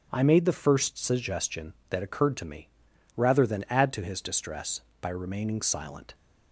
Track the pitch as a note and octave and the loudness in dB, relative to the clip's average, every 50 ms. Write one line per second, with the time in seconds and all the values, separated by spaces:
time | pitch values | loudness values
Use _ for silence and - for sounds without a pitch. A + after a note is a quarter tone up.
0 | _ _ - B2+ C3+ C#3+ D#3+ F3 E3+ F3+ - - - C#3+ C#3 C3+ - - _ - | _ _ 0 2 6 6 6 6 6 2 -2 2 4 4 4 4 2 -2 _ -8
1 | - - B2 B2 A#2+ - F#2 E2+ - - - E2 D#2 E2 - _ _ _ F2+ F#2 | -2 -2 -2 -2 0 -4 -4 -4 -4 -6 -6 -8 -10 -12 -14 _ _ _ -6 -4
2 | G2 F#2+ - - D3 D3 B2 - - D#2 D2 D#2 - _ _ _ _ _ _ _ | -4 -6 0 2 2 2 2 -4 -10 -10 -12 -14 -16 _ _ _ _ _ _ _
3 | _ _ _ - A#2+ B2+ C3+ C#3+ C3 G2+ G#2+ G2 - - B2 C3 C#3 C3+ - A2 | _ _ _ 2 4 4 6 6 4 4 2 -4 -4 0 2 2 4 2 2 -6
4 | F2+ F#2 F#2+ - - G2 - - - - D2+ D2+ - - - - _ _ _ _ | -6 -6 -8 -8 -8 -6 -6 -6 -6 -6 -10 -8 -8 -8 -10 -10 _ _ _ _
5 | - F2+ F2+ F2+ F2+ F2+ G2 G2+ G#2+ A2 A2 G#2+ - - - - D2+ D2 D2+ - | -8 -6 -6 -6 -6 -6 -6 -4 -4 -4 -4 -2 -2 -4 -4 -4 -8 -10 -14 -14
6 | - - - _ _ _ _ _ _ _ | -16 -18 -20 _ _ _ _ _ _ _